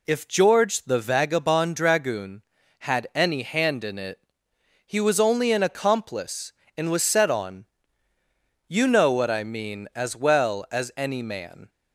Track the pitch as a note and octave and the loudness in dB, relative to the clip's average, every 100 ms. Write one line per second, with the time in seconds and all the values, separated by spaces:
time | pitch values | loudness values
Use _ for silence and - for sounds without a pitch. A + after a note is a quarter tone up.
0 | - D3+ - - G3 A3+ A3+ - - B2+ | -2 -4 -2 4 6 6 2 -2 -2 -2
1 | A2 B2+ D3+ E3 D3+ D#3+ E3 D#3 E3 E3 | 0 0 0 0 2 0 0 0 2 2
2 | C3 A2 G2 G2+ _ _ _ _ - B2+ | 0 -6 -8 -16 _ _ _ _ -4 -4
3 | A#2 - F3+ C#3+ A#2+ D#3+ D#3+ C3+ G#2+ G2 | -2 -2 0 -2 -4 -2 -2 -2 -8 -8
4 | F#2+ F#2 _ _ _ _ _ _ _ G#3 | -10 -12 _ _ _ _ _ _ _ 0
5 | G#3 F#3+ A3 A#3+ A#3+ G#3+ F#3+ - G3+ A3 | 2 4 4 4 2 2 0 0 0 0
6 | - A2+ F2 - - _ _ - E3 E3+ | -2 -8 -8 -12 -14 _ _ -8 -2 0
7 | - G#3+ G3+ A2+ F#2 F#2+ G#2+ _ _ _ | 2 2 2 0 -4 -12 -20 _ _ _
8 | _ _ _ _ _ _ _ F3+ C4 A#3 | _ _ _ _ _ _ _ 0 4 6
9 | D3+ B2 A#2+ A2 G#2+ A2+ G#2+ G2+ G2+ A#2+ | 4 4 0 -2 -4 -8 -8 -8 -10 -6
10 | B2 A2+ D3 D3+ A#2+ G2+ - B2 B2+ - | -6 0 2 4 2 -2 -6 -6 -6 -6
11 | C#3 C3 A2+ G2 E2+ E2+ - _ _ | -6 -6 -6 -8 -10 -18 -20 _ _